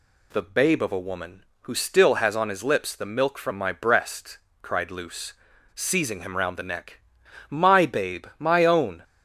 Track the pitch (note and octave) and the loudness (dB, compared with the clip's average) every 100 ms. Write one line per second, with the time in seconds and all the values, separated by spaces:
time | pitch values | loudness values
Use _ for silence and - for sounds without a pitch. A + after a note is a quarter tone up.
0 | _ _ _ G#2+ - B2 D3+ D3 G#2 F#2+ | _ _ _ -6 -2 2 4 2 0 -4
1 | F#2 F2+ E2+ F#2+ _ _ - A#2+ - F#3 | -6 -10 -10 -16 _ _ -10 -6 0 4
2 | F3 G#2+ A2 A2 G#2+ F#2+ B2 C#3+ - - | 6 6 0 0 -4 -4 0 0 -2 -10
3 | G2+ A2+ C3+ - - G2 F#2+ F2+ A2+ A#2 | -8 -2 -2 -2 -10 -6 -6 -2 2 2
4 | - - - - _ _ - F2+ F2 F2+ | 0 -14 -16 -20 _ _ -4 -4 -4 -10
5 | E2+ - - - _ _ _ - - F#3 | -12 -12 -14 -16 _ _ _ -10 -2 -2
6 | C3+ G2 F#2+ F#2 F#2 F2 F2+ E2+ - - | -2 -6 -6 -2 -2 -4 -10 -10 -12 -20
7 | _ _ _ - - D3 F3+ F#3+ D#3 A2+ | _ _ _ -20 -12 2 6 6 4 0
8 | F#2 F2+ - _ D#3 E3+ E3+ E3+ A#2 E2 | -4 -8 -14 _ 0 4 4 4 0 -8
9 | _ _ | _ _